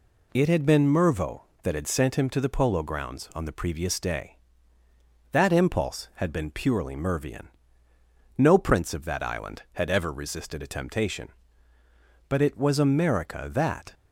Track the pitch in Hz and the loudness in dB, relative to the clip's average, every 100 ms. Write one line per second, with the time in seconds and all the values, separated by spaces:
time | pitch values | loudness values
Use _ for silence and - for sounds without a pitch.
0 | _ _ _ 123 147 170 139 151 143 151 | _ _ _ 0 2 4 6 6 6 6
1 | 175 107 73 57 _ _ 90 73 73 - | 4 2 -4 -6 _ _ -4 -2 -2 0
2 | 131 - 131 139 139 - 131 90 76 76 | 2 2 0 0 -2 0 2 0 -2 -6
3 | 65 65 - - 78 - 87 80 90 - | -6 -10 -12 -8 -8 -6 -6 -4 -4 -4
4 | 90 76 - _ _ _ _ _ _ _ | -4 -6 -8 _ _ _ _ _ _ _
5 | _ _ _ 143 190 170 185 - 65 - | _ _ _ 2 4 4 4 0 -4 -8
6 | - - 87 80 76 - - 151 67 67 | -16 -8 -6 -4 -6 -2 0 0 -2 -4
7 | 185 82 73 57 - _ _ _ _ _ | -4 -4 -6 -14 -18 _ _ _ _ _
8 | _ _ _ - 143 190 - 113 82 80 | _ _ _ 2 6 6 4 0 0 -8
9 | 80 69 64 58 52 53 - - 85 95 | -6 -6 -6 -8 -10 -16 -14 -6 0 0
10 | 85 67 73 80 - 76 71 69 65 110 | 0 -6 -8 -8 -8 -10 -8 -10 -6 -4
11 | 104 - 57 _ _ _ _ _ _ _ | -4 -4 -14 _ _ _ _ _ _ _
12 | _ _ _ 139 143 - 143 143 143 139 | _ _ _ 2 2 2 0 4 4 4
13 | 175 101 - - 71 73 156 - - _ | 2 0 -2 -10 -6 -2 -2 -4 -12 _
14 | _ | _